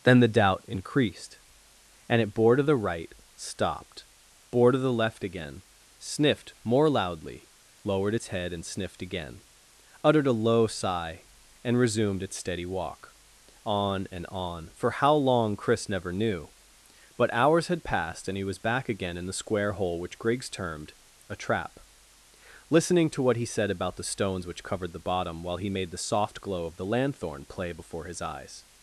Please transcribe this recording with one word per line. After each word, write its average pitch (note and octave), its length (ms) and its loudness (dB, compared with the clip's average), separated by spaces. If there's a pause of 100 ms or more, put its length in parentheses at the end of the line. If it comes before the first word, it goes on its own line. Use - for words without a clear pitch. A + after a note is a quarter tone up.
Then B2 160 10
the A#2+ 80 8
doubt G#2 400 4
increased, - 720 -2 (680)
and A#2 120 4
it G#2 120 -2
bore A2+ 220 8
to C#3 80 2
the D3 140 4
right, F2 360 -4 (220)
stopped, - 680 -4 (440)
bore B2 220 6
to C3 80 0
the C3 140 0
left A2+ 300 -2
again, F2 380 -10 (380)
sniffed - 540 -2 (100)
more C3+ 260 4
loudly, E2+ 580 -4 (360)
lowered G2+ 320 0
its A#2 140 -4
head F2+ 260 -6
and E2+ 120 -10
sniffed - 360 -8
again, F2+ 400 -10 (600)
uttered D3+ 260 4
a C3 60 4
low A2+ 340 4
sigh, F2 580 -6 (380)
and A#2+ 140 0
resumed G#2 460 2
its - 140 -10
steady F2 280 -6
walk, F2+ 480 -8 (520)
on G2+ 460 0
and F2 180 -10
on, F2 440 -8
for A#2+ 180 -2
how C#3+ 220 4
long B2 440 4
Chris - 320 0
never F2+ 240 -4
knew, F#2+ 360 -2 (680)
but A#2+ 160 2
hours D#3 340 4
had F3 160 -2
passed F2 460 -4
and G2 80 -4
he G2 80 -4
was F#2+ 120 -4
back B2 300 -2
again F#2+ 300 -4
in F2 80 -8
the F#2 80 -6
square G#2 400 -2
hole F2+ 260 -2
which F2 200 -10
Griggs B2 300 -2
termed D#2 440 -8 (360)
a G2+ 60 -8
trap, - 420 -4 (920)
listening E3+ 400 4
to D3+ 120 -4
what B2 140 4
he A#2 100 -2
said G#2 240 -2
about F#2 280 -2
the F2 80 -10
stones F#2 420 -2
which - 160 -12
covered F2+ 300 -6
the F2 60 -12
bottom F2 440 -4
while F2 140 -4
he G2 120 -4
made F#2+ 220 -4
the F2+ 60 -10
soft - 420 -2
glow F2+ 260 -4
of E2 120 -10
the F#2+ 80 -6
lanthorn G#2 580 -2
play F2 300 -8
before E2 320 -12
his F2 160 -10
eyes. D2 420 -10 (200)